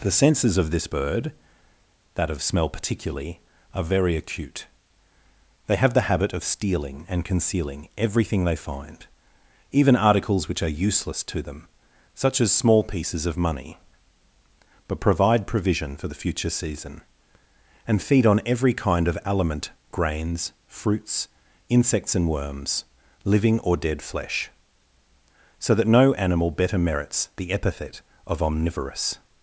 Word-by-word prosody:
The 100 - -1
senses 130 - +5
of 80 -5 +1
this 85 -1 -1
bird, 70 +1 -3 0.8
that 80 -2 -1
of 75 - -7
smell - - +1
particularly, 75 +5 -6 0.3
are 95 - -2
very 90 0 +1
acute. 80 - -8 1.0
They - - +2
have - - +3
the - - +4
habit - - +1
of - - -5
stealing 80 -7 -2
and 90 -2 -3
concealing 85 -4 -2
everything 105 -3 +1
they 85 -2 +1
find, 70 -1 -11 0.7
even 140 -2 +7
articles 100 -5 +3
which - - -4
are 85 - 0
useless 95 +7 0
to - - -5
them, - - -14 0.5
such 135 0 +1
as 110 -5 +5
small 115 -3 +6
pieces 85 -3 -4
of 85 0 -2
money; 80 -6 -3 1.1
but - - -6
provide 115 -3 +3
provision 90 -10 -1
for - - -8
the - - -8
future - - -4
season, 75 -1 -6 0.8
and 105 -4 +1
feed 135 -4 +4
on 105 0 +6
every 125 +1 +3
kind 85 -5 +1
of 85 - -1
aliment, 90 -7 -2 0.2
grains, 80 -2 -3 0.2
fruits, 105 0 -2 0.4
insects 120 -5 +3
and 85 -3 +1
worms, 70 -2 -3 0.4
living 110 +3 +4
or 90 -1 +1
dead 75 -2 -3
flesh, - - -4 1.1
so - - +3
that - - +1
no 130 +4 +7
animal 85 -3 0
better 90 +4 0
merits 75 -4 -1
the 90 -1 -7
epithet 100 - -4 0.3
of - - -3
omnivorous. 80 +2 -2
90 Hz, 140 wpm, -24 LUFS, 80-105 Hz, 1.1 s, even